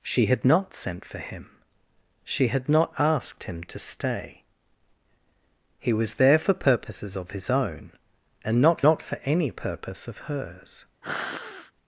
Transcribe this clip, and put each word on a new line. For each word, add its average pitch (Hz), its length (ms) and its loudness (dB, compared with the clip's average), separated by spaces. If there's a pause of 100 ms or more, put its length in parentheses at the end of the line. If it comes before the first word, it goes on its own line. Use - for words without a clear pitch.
She - 220 2
had 113 180 2
not 170 300 2
sent - 320 -4
for - 140 -12
him. 87 300 -12 (720)
She - 240 0
had 127 200 -2
not 156 320 2
asked 151 440 0
him 85 220 -6
to - 120 -10
stay. 101 640 -4 (1400)
He 120 140 0
was 110 220 0
there 139 240 6
for 190 140 2
purposes 110 640 0
of 92 160 -6
his - 180 -4
own 87 420 -2 (520)
and 113 180 2
not 160 200 4
not 151 220 4
for - 220 -6
any 151 260 0
purpose - 580 -6
of 113 100 -10
hers. 104 680 -8 (1000)